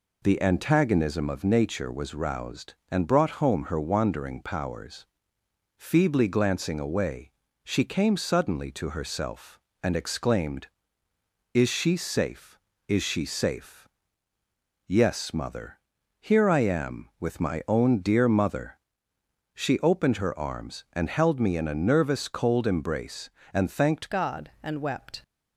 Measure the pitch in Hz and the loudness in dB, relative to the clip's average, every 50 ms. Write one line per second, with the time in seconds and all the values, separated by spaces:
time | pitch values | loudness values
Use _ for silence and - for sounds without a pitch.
0 | _ _ _ _ _ 101 98 - - 95 90 82 - - 151 151 151 113 104 85 | _ _ _ _ _ 2 2 4 4 2 2 2 2 2 2 2 4 4 2 2
1 | 78 76 73 82 73 73 69 67 - 98 110 117 113 - - - 67 64 62 67 | 2 0 -2 -4 -4 -4 -4 -2 0 2 4 4 2 0 -2 -8 -8 -8 -6 -8
2 | 73 73 - 73 80 76 69 62 62 60 60 - - - - _ _ _ 85 92 | -8 -8 -6 -4 -4 -4 -4 -6 -8 -10 -12 -14 -18 -20 -20 _ _ _ -2 -2
3 | 87 76 127 143 160 151 - - 156 139 104 76 71 - 85 80 76 78 98 107 | 0 4 4 2 2 2 -2 0 0 2 2 0 0 -2 -4 -4 -2 0 0 2
4 | 110 107 80 73 69 67 65 67 - - 95 80 71 65 60 53 52 - - - | 2 2 0 -2 -6 -8 -10 -10 -10 -8 -6 -6 -6 -6 -8 -12 -14 -16 -18 -20
5 | - _ _ _ _ _ _ _ _ _ _ _ _ _ _ _ - - - 165 | -20 _ _ _ _ _ _ _ _ _ _ _ _ _ _ _ -6 2 4 4
6 | 190 175 143 135 120 101 90 107 104 98 95 87 - - 80 76 71 73 82 101 | 4 6 4 4 2 4 4 2 2 2 2 0 -2 -4 -4 -4 -4 -2 -2 -2
7 | 98 80 65 62 67 _ _ _ _ _ _ _ _ - - - 131 - - 190 | -2 -2 -4 -8 -14 _ _ _ _ _ _ _ _ -4 0 0 0 0 0 0
8 | 202 220 208 170 - - 175 175 170 110 85 69 71 69 - - - 76 71 73 | 2 2 2 0 -2 0 0 0 0 0 -4 -4 -6 -8 -8 -6 -6 -6 -6 -6
9 | 69 - - - 76 60 57 - - - - _ _ _ _ _ - 95 85 82 | -8 -8 -6 -6 -6 -6 -8 -12 -18 -20 -20 _ _ _ _ _ -4 -2 -2 -2
10 | - - - - - 120 117 98 80 73 69 67 - - _ _ _ _ _ _ | -4 -4 -8 -2 0 0 2 2 0 -2 -6 -8 -12 -16 _ _ _ _ _ _
11 | _ _ _ _ _ _ _ _ _ _ _ 120 123 120 - - - 165 180 175 | _ _ _ _ _ _ _ _ _ _ _ 2 2 4 2 -2 0 0 0 0
12 | - - - - 87 64 60 - - - - _ _ _ _ _ _ - 101 95 | -4 -4 -2 -2 -2 -2 -4 -14 -20 -20 -20 _ _ _ _ _ _ 0 0 0
13 | - - - 90 73 - - - - 90 67 - - - - - - _ _ _ | 0 -2 -4 -4 -4 -4 -4 -2 -2 -2 -2 -4 -12 -18 -20 -20 -20 _ _ _
14 | _ _ _ _ _ _ _ _ _ _ _ _ _ _ _ _ _ - 90 110 | _ _ _ _ _ _ _ _ _ _ _ _ _ _ _ _ _ 0 4 4
15 | 117 98 - - - - - 80 69 62 - 60 55 57 - _ _ _ _ _ | 4 4 2 -4 -10 -6 -4 -4 -4 -6 -8 -12 -14 -14 -18 _ _ _ _ _
16 | _ _ _ _ _ - 214 220 214 202 170 147 120 98 90 80 69 64 62 58 | _ _ _ _ _ 4 4 6 6 6 4 4 4 2 2 0 -2 -4 -8 -10
17 | - - _ _ 87 82 - - 82 73 80 80 - - 107 113 120 127 127 101 | -12 -16 _ _ -6 -6 -2 -2 -2 -2 -2 -4 0 2 2 4 4 4 4 2
18 | 90 101 107 117 123 120 110 104 104 92 - 64 58 55 - _ _ _ _ _ | 2 2 4 4 4 4 4 4 2 2 -2 -6 -10 -10 -18 _ _ _ _ _
19 | _ _ _ _ _ _ _ _ _ _ _ - - - 135 - - 165 185 - | _ _ _ _ _ _ _ _ _ _ _ -6 0 0 0 4 4 2 2 4
20 | - 139 113 - 98 85 - - 76 69 64 60 57 - - - - _ _ 85 | 2 0 0 0 -2 -4 -2 -4 -6 -6 -6 -8 -10 -12 -14 -16 -18 _ _ -2
21 | 85 82 - - 160 165 156 127 117 98 87 82 80 78 76 76 82 107 139 160 | -2 -2 0 2 2 2 2 2 0 0 2 0 -2 -2 -2 0 2 4 4 4
22 | 156 135 143 - - - - - - 120 120 120 113 110 92 82 67 82 78 67 | 2 2 -2 -4 -4 -10 -6 0 0 2 2 2 2 0 0 0 0 -2 -4 -4
23 | 60 - - - - - _ _ - - - 98 95 85 - - 143 151 160 - | -6 -10 -14 -16 -16 -18 _ _ -20 -4 0 0 0 0 0 0 0 0 0 -2
24 | - - - 190 175 135 127 160 151 - _ _ - 160 156 147 143 143 127 - | -6 -6 -4 -2 -2 -4 -6 -8 -12 -16 _ _ -10 -8 -8 -6 -6 -6 -8 -8
25 | _ - - - _ _ _ _ _ _ _ | _ -16 -16 -18 _ _ _ _ _ _ _